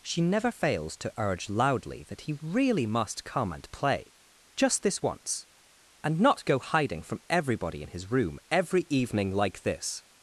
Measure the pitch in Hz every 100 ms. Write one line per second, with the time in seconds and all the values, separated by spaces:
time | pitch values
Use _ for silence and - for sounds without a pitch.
0 | - - 170 208 233 - 160 95 78 -
1 | 113 - 104 90 - 101 135 120 73 64
2 | 76 - - 147 156 208 269 202 110 113
3 | 107 - - 143 104 76 - - 143 123
4 | - - - _ - - 262 - 202 -
5 | 131 76 - - - - - - - -
6 | 151 160 262 - - 139 - 160 139 78
7 | - 110 - 175 143 110 85 78 71 87
8 | 95 127 92 71 - 165 185 185 - 139
9 | 120 104 98 98 101 - 107 78 - -
10 | - -